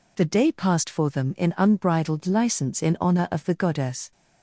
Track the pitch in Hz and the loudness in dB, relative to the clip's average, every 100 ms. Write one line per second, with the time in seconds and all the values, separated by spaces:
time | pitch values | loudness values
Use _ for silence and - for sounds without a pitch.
0 | _ - 160 202 302 - 190 165 - - | _ -2 0 2 2 2 0 0 0 -2
1 | 147 143 131 - 175 - 196 208 185 165 | -2 0 -4 -2 -2 2 2 4 2 0
2 | 160 156 185 208 233 - 131 - 160 175 | 0 -4 0 0 0 -2 -4 -2 -2 0
3 | 180 175 175 156 - 175 180 156 131 131 | 2 2 0 -4 -4 -2 -2 -2 -4 -6
4 | - _ _ _ | -14 _ _ _